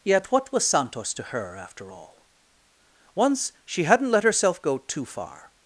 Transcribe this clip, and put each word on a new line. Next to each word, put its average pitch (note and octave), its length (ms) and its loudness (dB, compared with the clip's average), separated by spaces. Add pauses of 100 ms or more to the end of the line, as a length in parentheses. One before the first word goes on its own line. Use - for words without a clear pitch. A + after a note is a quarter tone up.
Yet F#3+ 280 2
what C4 200 0
was A#3+ 160 0
Santos B2 480 -2
to - 80 -10
her, G2 320 -8
after F#2+ 360 -16
all? F#2 400 -20 (880)
Once C4 360 0 (140)
she F3 200 -2
hadn't B3 260 6
let G#3 120 4
herself G3+ 380 2
go C3+ 160 0
too - 280 -8
far. D#2 460 -14 (140)